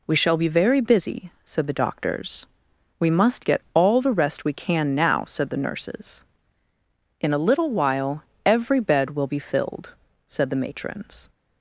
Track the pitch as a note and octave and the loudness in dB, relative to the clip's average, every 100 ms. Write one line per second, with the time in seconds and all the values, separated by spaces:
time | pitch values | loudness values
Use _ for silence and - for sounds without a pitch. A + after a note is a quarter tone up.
0 | - D#3 F3 E3 E3 D#3+ G#3 C#4 A#3 A3 | 0 2 2 2 2 4 4 2 4 4
1 | - - F3+ _ - - C#3+ C3+ B2 - | 4 -10 -12 _ -6 -4 -2 0 -2 -2
2 | E2+ F2 - - - _ _ _ _ _ | -4 -4 -8 -12 -16 _ _ _ _ _
3 | E3 E3 A3+ - - D3 _ E3 F#3 A#3+ | 0 4 2 2 0 0 _ 4 4 4
4 | C4 F#3+ D3 - D3+ C#3+ - E3 D3 C#3 | 2 2 0 0 -4 -4 -2 0 2 2
5 | D#3+ C#2+ - - C#3+ C#3+ C#3 - - - | 2 2 -2 -4 -4 -2 -4 -6 -10 -12
6 | - - _ _ _ _ _ _ _ _ | -14 -20 _ _ _ _ _ _ _ _
7 | _ _ D3+ D3 E3+ D4 D#4+ G#3+ C#3 C3+ | _ _ -2 0 2 2 0 0 0 0
8 | C3+ D3+ _ _ - A#3 A#3 C4+ G#3+ D3 | -2 -6 _ _ -2 -2 0 0 2 0
9 | C3+ D3 C#3 C#3+ - C3+ - - - - | 0 -2 -4 -4 -2 -2 -2 -8 -14 -20
10 | _ _ _ - C3+ C3+ B2 - - G#3 | _ _ _ -4 -2 -2 -4 -6 -10 -10
11 | - - - _ _ _ | -14 -16 -20 _ _ _